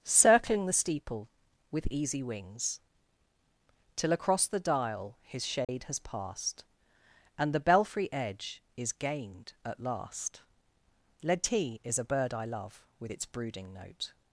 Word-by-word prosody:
Circling 225 -3 +9
the 185 - -2
steeple 125 - +1 0.4
with 155 +1 -3
easy 140 -1 -2
wings. 110 -2 -4 1.2
Till 165 - 0
across 190 +3 +4
the 205 - -2
dial 115 - -2
his 130 -2 -6
shade 125 0 -3
has 140 +1 -4
passed. 95 -1 -6 0.7
And 150 0 0
the 155 - +2
belfry 190 +5 +4
edge 125 -7 -6
is 120 -2 -1
gained 135 -9 -7
at - - -7
last; - - -5 0.8
'Lead 175 +3 +1
tea 170 - 0
is 120 +1 +1
a 125 - -3
bird 130 0 -1
I 110 -1 -4
love, 110 -2 -9 0.2
with 115 -2 -9
its - - -5
brooding 110 -6 -9
note. 95 0 -9
125 Hz, 140 wpm, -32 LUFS, 110-155 Hz, 1.2 s, Circling